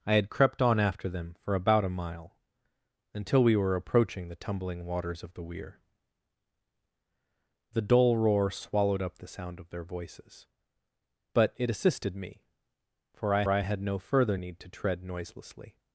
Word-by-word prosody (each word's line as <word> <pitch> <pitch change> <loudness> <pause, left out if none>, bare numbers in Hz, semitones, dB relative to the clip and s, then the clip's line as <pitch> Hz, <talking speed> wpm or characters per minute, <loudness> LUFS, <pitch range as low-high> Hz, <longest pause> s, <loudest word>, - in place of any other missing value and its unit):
I 105 - 0
had 105 -1 +4
crept 135 -1 +4
on 115 -3 +5
after 100 -2 0
them 85 -1 -8
for 100 - -3
about 105 +2 +4
a - - -2
mile, 85 -2 -8 0.7
until 105 +6 +3
we 115 -2 +6
were 95 -2 +2
approaching 95 -2 +1
the 85 - -10
tumbling 90 -2 -6
waters 85 -1 -5
of 90 +2 -14
the 85 - -9
weir. 85 +1 -11 1.9
The 115 - 0
dull 125 +2 +5
roar 105 -3 +3
swallowed 100 0 -1
up 90 - -7
the - - -14
sound 90 0 -10
of 85 -2 -16
their 85 0 -8
voices, 85 0 -12 0.9
but - - +4
it 125 -1 -2
assisted 110 - 0
me, 95 -2 -12 0.7
for 105 - -3
I 100 +1 +3
I 100 +1 +3
had 100 0 -3
no 100 -1 -3
further 120 -1 +2
need 90 -2 -8
to 90 - -16
tread 90 -2 -4
noiselessly. 90 -1 -11
95 Hz, 165 wpm, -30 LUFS, 90-105 Hz, 1.9 s, we